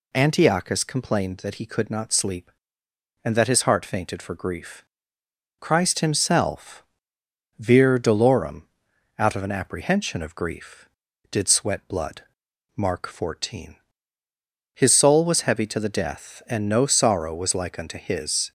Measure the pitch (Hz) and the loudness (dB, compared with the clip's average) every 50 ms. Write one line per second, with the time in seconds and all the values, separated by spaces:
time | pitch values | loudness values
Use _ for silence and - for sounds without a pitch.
0 | _ _ - 127 135 151 151 - 170 131 101 90 - - 101 - - - - 135 | _ _ 0 2 2 2 4 4 4 4 4 2 -2 -4 -4 -4 -4 -4 -6 -8
1 | - - 113 104 95 92 95 - - 101 - - 113 - - - 107 - 110 107 | -4 -2 -2 -2 -2 -4 -6 -8 -8 -10 -10 -10 -12 -6 -4 -4 -4 -2 -4 -8
2 | 110 - - - - 98 92 90 _ _ _ _ _ _ _ _ _ _ _ _ | -4 -2 -2 -2 -2 -2 -6 -6 _ _ _ _ _ _ _ _ _ _ _ _
3 | _ _ _ _ _ 117 110 117 110 113 127 - - 135 110 95 - - - 98 | _ _ _ _ _ 0 2 2 4 4 2 2 2 2 2 2 0 -6 -8 -8
4 | 87 - 101 87 - - 90 - - 92 90 82 - - - - _ _ _ _ | -6 -8 -10 -12 -10 -12 -12 -6 -6 -6 -6 -6 -10 -16 -20 -20 _ _ _ _
5 | _ _ _ _ _ _ _ _ _ _ _ _ - - 156 165 180 - - - | _ _ _ _ _ _ _ _ _ _ _ _ -2 0 0 2 2 0 -2 0
6 | - 160 151 - - - 147 123 98 76 73 - - - - - _ _ _ _ | -2 0 0 -2 0 2 2 2 2 0 -4 -8 -16 -20 -20 -20 _ _ _ _
7 | _ _ _ _ _ _ _ _ _ _ _ - 113 113 120 131 135 131 127 123 | _ _ _ _ _ _ _ _ _ _ _ -8 4 6 8 8 8 6 4 2
8 | 120 120 110 104 117 127 135 113 80 73 76 78 - _ _ _ _ _ _ _ | 2 2 2 4 4 4 4 4 0 -4 -10 -12 -18 _ _ _ _ _ _ _
9 | _ _ _ - 107 107 - 104 95 98 101 95 90 _ - 90 - - 180 202 | _ _ _ 0 0 0 0 -2 -6 -6 -6 -8 -8 _ -10 -8 -2 -2 -2 -2
10 | 208 - - 87 80 78 - - 87 82 - - - - - - - _ _ _ | -2 -4 -6 -8 -8 -8 -8 -6 -6 -6 -6 -10 -16 -20 -20 -20 -20 _ _ _
11 | _ _ _ _ _ _ - 107 95 - - - - 107 98 - _ _ 104 90 | _ _ _ _ _ _ -4 -2 2 2 0 0 0 -4 -4 -4 _ _ -6 -6
12 | 76 76 - - - _ _ _ _ _ _ _ _ _ _ - 101 92 90 - | -6 -6 -10 -16 -20 _ _ _ _ _ _ _ _ _ _ -4 -2 -2 -4 -4
13 | - - - - 101 82 73 _ - - - 90 78 76 78 _ _ _ _ _ | -10 -14 -10 -8 -8 -8 -6 _ -10 -10 -10 -14 -14 -16 -20 _ _ _ _ _
14 | _ _ _ _ _ _ _ _ _ _ _ _ _ _ _ - 147 123 - - | _ _ _ _ _ _ _ _ _ _ _ _ _ _ _ 2 4 4 6 6
15 | - 143 147 156 170 170 170 - - - 113 - 110 107 - 113 107 104 - 104 | 6 6 6 6 4 2 -2 0 0 0 -2 -2 -2 -4 -4 -4 -4 -2 -2 -2
16 | 85 73 65 - - - - - - - 120 107 104 101 107 117 135 139 - - | -4 -4 -6 -10 -16 -20 -20 -20 -8 -6 -4 -2 0 0 2 0 2 2 2 2
17 | - 117 104 87 78 80 80 82 92 90 - 92 90 85 - - 82 80 - 87 | 4 2 2 2 -2 -6 -6 -6 -4 -4 -2 -2 -4 -6 -8 -12 -12 -12 -14 -14
18 | - - 98 80 78 - - - - - | -6 -4 -4 -4 -4 -4 -4 -4 -4 -4